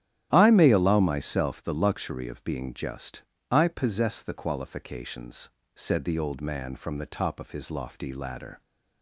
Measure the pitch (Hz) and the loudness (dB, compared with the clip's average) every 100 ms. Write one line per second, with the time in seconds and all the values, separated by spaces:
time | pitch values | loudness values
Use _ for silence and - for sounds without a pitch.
0 | _ _ _ 151 220 214 151 101 92 104 | _ _ _ 6 8 10 8 8 6 4
1 | 90 73 - 95 76 67 - 76 101 101 | 4 0 -2 0 -2 -4 -6 0 0 0
2 | - 65 62 58 - 67 65 - 69 55 | -6 -8 -8 -8 -6 -4 -6 -6 -8 -8
3 | - - _ _ _ 127 170 - 123 101 | -14 -16 _ _ _ 0 0 0 -2 0
4 | 113 - - - 85 69 67 - - 64 | -2 -2 -10 -6 -4 -4 -6 -10 -10 -10
5 | 60 60 60 - - _ _ - - 85 | -10 -12 -12 -14 -18 _ _ -14 -2 -2
6 | 73 80 76 67 73 71 65 65 85 73 | 0 -2 -2 -4 -4 -4 -6 -8 -6 -6
7 | 76 - 90 - 69 76 69 76 62 - | -8 -4 -4 -4 -10 -10 -6 -8 -8 -10
8 | 73 65 67 64 57 50 _ _ _ _ | -10 -8 -8 -10 -14 -18 _ _ _ _